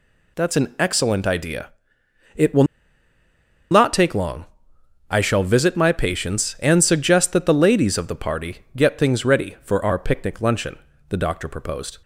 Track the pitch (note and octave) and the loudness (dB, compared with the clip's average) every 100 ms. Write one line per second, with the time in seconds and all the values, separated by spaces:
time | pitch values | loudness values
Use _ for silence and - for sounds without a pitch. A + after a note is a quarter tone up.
0 | _ _ _ - E3+ D3+ B2+ - F#3 - | _ _ _ -4 -2 0 -2 -2 -4 0
1 | A#2+ G2+ F#2+ F2+ E2 C2+ - _ _ _ | 0 0 0 -2 -4 -10 -12 _ _ _
2 | _ _ _ - D#3 C#3 C#3 _ _ _ | _ _ _ 0 2 4 2 _ _ _
3 | _ _ _ _ _ _ _ G3 A#3+ - | _ _ _ _ _ _ _ 2 2 0
4 | F3 G#2 F2 B1+ - _ _ - _ _ | 0 0 -6 -8 -16 _ _ -20 _ _
5 | _ G#2+ G2+ G2+ F#2 B2 D#3 - E3 E3+ | _ -2 0 0 2 2 2 0 0 0
6 | F#2 F2 F2 G#2 - - - F3 E3+ D#3+ | -2 -2 -6 -4 -6 -2 2 4 4 0
7 | C#3+ F3 - F3+ F3 D3+ F3 A#3 A2 F#2 | 2 2 2 0 2 4 4 4 0 -2
8 | E2 E2+ - D#2+ E2+ - _ B2 C#3+ - | -6 -8 -6 -6 -8 -12 _ 0 0 2
9 | C#3+ A#2+ A#2+ C3+ F#2+ - - G2 G#2 F2+ | 0 0 2 0 0 -14 -2 0 0 -2
10 | - B2+ G2+ - A2+ A#2 - - _ _ | -2 -2 -4 -2 -2 -2 -6 -12 _ _
11 | _ F#2+ E2 E2 D#2 - - C#2 - - | _ -4 -4 -4 -10 -10 -10 -10 -12 -16